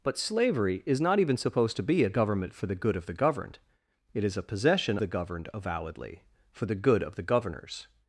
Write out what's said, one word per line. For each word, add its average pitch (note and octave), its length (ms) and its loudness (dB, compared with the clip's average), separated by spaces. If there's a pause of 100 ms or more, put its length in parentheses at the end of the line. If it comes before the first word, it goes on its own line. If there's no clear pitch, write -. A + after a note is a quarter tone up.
But C3+ 140 -2
slavery D3 680 0
is C#3 160 2
not F#3 180 4
even C#3+ 180 4
supposed A#2 400 0
to G#2 60 -4
be D3+ 200 4
a G2+ 60 4
government G2+ 440 2
for - 140 -6
the F#2+ 80 -2
good G2 200 0
of F2+ 100 -4
the - 80 -8
governed. C3+ 460 -2 (540)
It G#2+ 100 -2
is G2+ 140 0
a F#2 60 -6
possession A#2+ 540 0
the G#2 80 0
governed F2 480 -6
avowedly E2 720 -8 (280)
for - 140 -4
the G#2+ 80 -2
good G2+ 280 4
of D2 140 -6
the G2 60 -8
governors. A2 640 -4 (220)